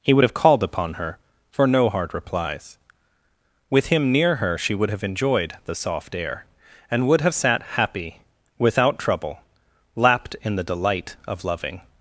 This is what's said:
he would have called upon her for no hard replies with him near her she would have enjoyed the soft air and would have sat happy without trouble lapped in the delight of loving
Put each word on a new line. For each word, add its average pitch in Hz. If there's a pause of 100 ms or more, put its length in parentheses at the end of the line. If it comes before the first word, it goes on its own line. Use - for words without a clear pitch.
he 139
would 139
have -
called 143
upon 85
her 82 (340)
for 135
no 127
hard 92
replies 78 (920)
with 135
him 147
near 160
her 90
she -
would 101
have 104
enjoyed 98 (100)
the 87
soft 85
air 82 (440)
and 123
would 151
have 165
sat - (120)
happy 90 (380)
without 123
trouble 82 (560)
lapped 123
in 104
the 90
delight 92 (100)
of 95
loving 85 (200)